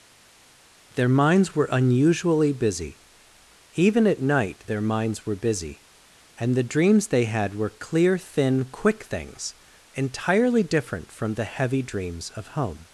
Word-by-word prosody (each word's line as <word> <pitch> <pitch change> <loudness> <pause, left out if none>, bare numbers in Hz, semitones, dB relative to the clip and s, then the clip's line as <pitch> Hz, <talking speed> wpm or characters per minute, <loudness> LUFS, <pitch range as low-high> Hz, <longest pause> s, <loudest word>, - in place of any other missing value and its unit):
Their 125 - +1
minds 155 +8 +4
were 145 - +1
unusually 150 +5 +3
busy. 95 - -3 0.8
Even 215 +6 +4
at 180 -8 +2
night 135 -1 0
their 105 -1 -4
minds 110 0 -2
were 105 -1 -3
busy, 95 -8 -4 0.5
and 120 +2 0
the 130 0 +1
dreams 190 - +4
they 125 -4 +2
had 110 -3 -3
were 105 0 -3
clear, 175 +3 +1
thin, 130 -7 0
quick 215 - -1
things, 85 -9 -8 0.4
entirely 195 - +1
different 160 -2 -3
from 110 -1 -5
the 115 +1 -4
heavy 130 +4 -2
dreams 90 -8 -8
of 110 -3 -12
home. 90 - -6
130 Hz, 140 wpm, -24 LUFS, 110-160 Hz, 0.8 s, minds